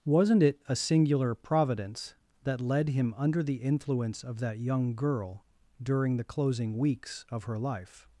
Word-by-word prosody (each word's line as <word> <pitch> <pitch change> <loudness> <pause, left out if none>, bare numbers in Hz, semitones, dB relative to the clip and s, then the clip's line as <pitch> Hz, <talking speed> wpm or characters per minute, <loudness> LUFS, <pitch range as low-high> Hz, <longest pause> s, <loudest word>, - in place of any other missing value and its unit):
"Wasn't 190 +9 +6
it 145 -1 +5
a 130 - 0
singular 145 -4 +3
Providence 120 -6 -1 0.3
that 135 -2 -2
led 140 +5 +1
him 130 -4 0
under 155 +4 +1
the 140 -3 -2
influence 130 -3 -2
of 120 -3 -9
that 115 -3 -4
young 125 0 -1
girl 110 -8 -3 0.4
during 135 0 +1
the 120 - -4
closing 120 -5 -2
weeks 140 -2 -2
of 115 -3 -7
her 115 -2 -6
life? 115 -7 -7
130 Hz, 160 wpm, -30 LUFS, 115-145 Hz, 0.4 s, Wasn't